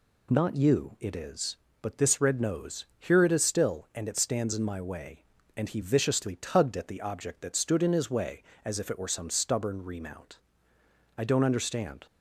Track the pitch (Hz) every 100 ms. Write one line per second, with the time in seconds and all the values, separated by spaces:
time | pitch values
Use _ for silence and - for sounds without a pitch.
0 | _ _ - 123 175 143 147 104 69 -
1 | 101 85 73 - - - _ _ 113 -
2 | 139 - 139 131 110 85 - - - _
3 | - 180 175 160 - - 135 78 - -
4 | 107 - - 120 113 107 107 95 92 87
5 | 73 71 _ _ _ - 104 113 92 135
6 | - 135 104 90 - 190 139 92 - 98
7 | 104 98 87 - 90 - - 160 175 170
8 | 120 120 78 69 _ - 110 104 98 95
9 | 92 - 85 - - 113 104 98 90 87
10 | 80 71 - - _ _ _ _ _ _
11 | _ - 113 131 135 120 - 120 92 65
12 | - _